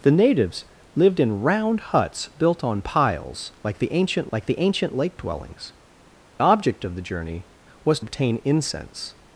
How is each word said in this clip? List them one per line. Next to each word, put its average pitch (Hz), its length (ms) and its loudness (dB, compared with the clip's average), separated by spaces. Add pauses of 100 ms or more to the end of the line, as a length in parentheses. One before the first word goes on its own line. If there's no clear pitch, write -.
The 143 100 6
natives 165 540 2 (300)
lived 180 240 4
in 107 220 2
round 214 380 0
huts - 500 -2
built 170 340 0
on 107 180 -2
piles 92 720 -2 (120)
like 104 160 -4
the - 120 0
ancient 180 400 -2
like 113 160 -4
the - 120 0
ancient 190 380 0
lake 156 220 -2
dwellings. - 560 -10 (640)
Object 180 440 2
of 90 120 -6
the 92 60 -6
journey 85 440 -6 (380)
was 156 160 2
obtain 117 400 -2
incense. - 760 -4 (200)